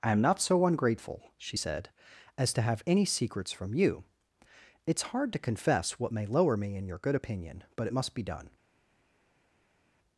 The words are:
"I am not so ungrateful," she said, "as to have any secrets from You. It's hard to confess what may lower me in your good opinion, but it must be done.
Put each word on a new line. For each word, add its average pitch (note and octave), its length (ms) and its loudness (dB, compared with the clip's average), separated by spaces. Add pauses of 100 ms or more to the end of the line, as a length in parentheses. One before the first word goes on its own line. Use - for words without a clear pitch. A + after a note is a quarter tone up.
"I A#2 80 2
am G#2+ 100 6
not E3 180 4
so F#3 260 4
ungrateful," B2+ 560 0 (160)
she - 200 -8
said, D#2 340 -4 (480)
"as C3 160 0
to B2+ 80 2
have A2 260 0
any F#3+ 160 6
secrets A2 480 -2
from G2+ 220 -6
You. F3 320 0 (800)
It's - 260 -2
hard B3+ 220 -2
to - 120 -4
confess A#2 540 0
what A#2+ 140 -2
may G#2 160 -2
lower C#3 280 4
me G2+ 200 -4
in G2 100 -6
your F2 140 -8
good C#3 160 0
opinion, F#2 500 -6 (140)
but A2+ 100 -2
it A2+ 60 -4
must C3 200 -2
be A#2 80 -4
done. F2+ 280 -8 (1700)